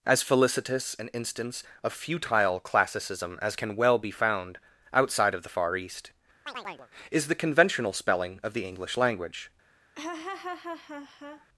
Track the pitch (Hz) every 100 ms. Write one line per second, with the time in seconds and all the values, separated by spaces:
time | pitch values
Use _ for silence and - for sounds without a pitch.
0 | - 127 - 131 127 - - 131 - -
1 | 113 120 117 - 120 - - - 113 -
2 | - 165 - 110 98 92 - 107 95 104
3 | - 95 90 87 104 - 110 104 123 120
4 | 104 - 113 104 90 87 _ _ _ 131
5 | 135 - 104 92 92 - 87 92 92 -
6 | - _ _ _ 294 254 202 147 - -
7 | - 160 143 170 165 147 185 - 98 -
8 | - 90 90 95 110 113 95 92 90 120
9 | 123 98 85 - - _ _ _ _ -
10 | 311 330 339 381 359 349 339 320 - 294
11 | 277 - 294 302 _